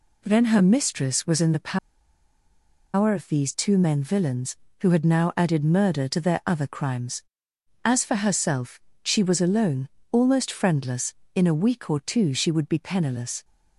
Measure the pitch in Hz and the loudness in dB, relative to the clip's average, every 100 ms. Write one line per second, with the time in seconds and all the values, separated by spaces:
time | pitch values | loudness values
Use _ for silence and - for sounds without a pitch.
0 | _ _ 196 214 240 220 180 254 - - | _ _ 0 2 4 4 6 4 0 -4
1 | 135 127 - 156 165 156 - 190 _ _ | -4 -2 -2 0 2 0 -4 -6 _ _
2 | _ _ _ _ _ _ _ _ _ 196 | _ _ _ _ _ _ _ _ _ 0
3 | 214 196 - 151 139 - - 196 170 143 | 0 -2 -2 -2 -2 -4 0 2 2 0
4 | 135 202 156 123 127 - - _ 190 175 | -2 -2 -2 -4 -8 -12 -20 _ 2 2
5 | 165 165 170 - 170 165 151 180 202 147 | 4 2 0 0 0 0 2 2 2 0
6 | 135 180 175 170 - 160 143 - 139 123 | -4 -2 -2 -2 -2 -4 -4 -4 -4 -4
7 | 123 - _ _ _ _ _ _ 226 247 | -8 -10 _ _ _ _ _ _ -2 -2
8 | - 220 208 180 - 135 123 - - - | -2 -2 0 -2 -2 -2 -6 -14 -20 -12
9 | - - 180 175 175 214 208 131 135 - | -4 0 2 2 2 2 0 -2 -6 -14
10 | _ 233 254 262 - - 196 147 127 123 | _ 0 2 0 -2 -2 0 0 -2 -6
11 | - - - - 180 156 214 240 - 147 | -8 -10 -8 0 2 2 0 -2 -4 -4
12 | - 240 175 131 - 160 147 160 - 185 | -2 0 0 0 0 0 -2 -4 -2 -4
13 | 143 120 120 - _ _ _ | -2 -4 -8 -12 _ _ _